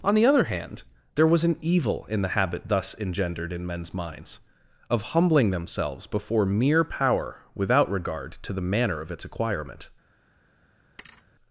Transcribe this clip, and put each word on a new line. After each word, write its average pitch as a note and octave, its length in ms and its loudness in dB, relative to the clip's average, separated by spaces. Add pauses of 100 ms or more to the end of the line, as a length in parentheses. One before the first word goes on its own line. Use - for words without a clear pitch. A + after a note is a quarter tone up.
On G#3 120 2
the G#3+ 100 6
other C4 200 4
hand F2 380 -6 (340)
there D#3+ 100 6
was D#3+ 160 4
an E3+ 180 2
evil D#3 440 0
in G#2 160 -2
the F#2+ 140 -2
habit F2+ 340 -2
thus G2 280 -2
engendered F2 540 -4
in F2 160 -6
men's E2+ 260 -8
minds, E2+ 460 -10 (500)
of A#2 220 -2
humbling D#3+ 400 4
themselves E2+ 560 -4
before G#2+ 400 0
mere C3+ 380 2
power A2+ 560 -2 (160)
without A#2 340 2
regard E2+ 500 -4
to - 120 -6
the F#2 80 -2
manner F#2+ 400 0
of D#2+ 100 -10
its E2+ 140 -8
acquirement. E2 640 -6 (1600)